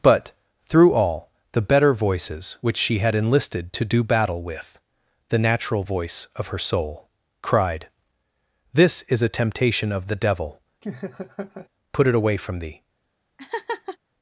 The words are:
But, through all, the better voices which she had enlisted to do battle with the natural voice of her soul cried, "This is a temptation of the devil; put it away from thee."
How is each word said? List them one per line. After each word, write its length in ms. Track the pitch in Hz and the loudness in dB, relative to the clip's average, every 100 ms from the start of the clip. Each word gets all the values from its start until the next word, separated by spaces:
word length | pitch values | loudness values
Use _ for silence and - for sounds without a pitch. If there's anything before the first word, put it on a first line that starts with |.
But, 300 | 143 104 - _ _ _ | 6 4 0 _ _ _
through 280 | _ 160 175 | _ 6 6
all, 380 | 120 92 80 - _ _ | 6 0 -2 -12 _ _
the 80 | 117 | -4
better 320 | 101 139 147 | 2 4 4
voices 640 | 113 104 92 - 78 - - | 2 0 0 -2 -4 -8 -4
which 160 | 120 - | -4 -2
she 220 | - 110 | -2 0
had 160 | 113 | 0
enlisted 580 | 107 110 139 - 95 87 | 0 2 2 0 -4 -6
to 120 | - | -6
do 180 | 113 120 | 0 0
battle 400 | 113 113 104 87 | 2 0 0 -4
with 360 | 87 78 - - _ _ _ _ _ | -8 -10 -14 -20 _ _ _ _ _
the 100 | 113 | 0
natural 440 | 113 113 - 107 | 2 0 -2 -4
voice 460 | 95 95 85 - - - | -2 -4 -2 -4 -6 -10
of 120 | 104 | -8
her 100 | 92 | -4
soul 500 | - 92 76 76 _ _ _ _ | -2 -2 -4 -10 _ _ _ _
cried, 460 | - 113 92 80 - _ _ _ _ _ _ _ _ | 0 2 2 -4 -12 _ _ _ _ _ _ _ _
"This 300 | 135 175 - | 4 4 4
is 180 | - 117 | 0 0
a 80 | 113 | 0
temptation 640 | - 113 - 123 - 107 | 0 -2 0 0 0 -2
of 140 | 98 95 | -4 -6
the 100 | 104 | -2
devil; 460 | 107 90 76 - _ _ 214 - 185 - 190 - 196 190 170 _ _ | 0 -2 -6 -10 _ _ -12 -10 -14 -14 -16 -14 -14 -16 -20 _ _
put 160 | - 131 | 0 2
it 80 | |
away 220 | 120 107 104 | 2 0 -2
from 220 | - 90 | -4 -8
thee." 240 | 82 - _ _ _ _ _ _ 277 440 - 453 - - _ _ | -8 -14 _ _ _ _ _ _ -10 -10 -8 -10 -10 -16 _ _